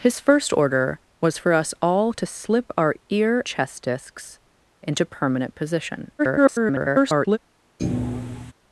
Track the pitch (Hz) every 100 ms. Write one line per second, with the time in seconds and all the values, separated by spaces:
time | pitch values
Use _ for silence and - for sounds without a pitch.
0 | 247 - - 285 - - 143 131 131 151
1 | _ _ 165 - 180 160 156 - 170 185
2 | 220 226 180 - - 226 240 - 156 -
3 | _ 208 214 247 - - 135 - - 127
4 | - - - - _ _ _ _ - 151
5 | 175 - 139 127 127 - 156 165 - -
6 | - - 294 - 269 - 220 - - 143
7 | 277 147 165 214 _ _ _ _ - 123
8 | 120 120 120 - - - _